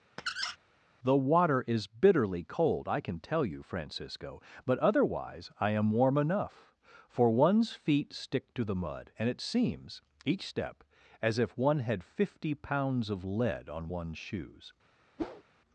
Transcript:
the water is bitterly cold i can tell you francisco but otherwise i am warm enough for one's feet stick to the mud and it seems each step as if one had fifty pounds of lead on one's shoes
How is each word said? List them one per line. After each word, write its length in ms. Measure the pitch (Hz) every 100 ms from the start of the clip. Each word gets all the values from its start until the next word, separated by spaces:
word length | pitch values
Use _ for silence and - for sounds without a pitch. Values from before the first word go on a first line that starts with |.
| _ - - - - - _ _ _ _
the 120 | 123 139
water 460 | 135 165 175 131 117
is 220 | 117 -
bitterly 560 | 117 190 170 104 87
cold 440 | - - 160 95 92
i 120 | 123
can 180 | 135 85
tell 260 | - 160
you 200 | 120 71
francisco 760 | - 90 73 - 71 - 69 67 - - -
but 120 | 127
otherwise 720 | 170 220 208 80 64 71 - -
i 120 | 104
am 180 | 107 107
warm 260 | 107 131 143
enough 600 | 147 196 120 - - _ _ - _
for 240 | - 120
one's 400 | 113 156 214 226
feet 400 | - - 147 -
stick 420 | - - 131 _
to 100 | -
the 120 | 107 92
mud 360 | 82 67 60 -
and 100 | 113
it 120 | 127
seems 640 | - 240 220 127 131 - _ _ -
each 200 | 190 -
step 380 | - 69 - - _ _ -
as 200 | 113 110
if 180 | 110 -
one 220 | 135 151
had 240 | 117 101
fifty 500 | - - 202 _ 160
pounds 560 | 143 - 143 135 127 107
of 140 | 98
lead 440 | 95 101 120 64 65
on 220 | 78 82
one's 300 | 87 82 80
shoes 560 | - 98 62 80 - _ _ _ _ - - - _ _ _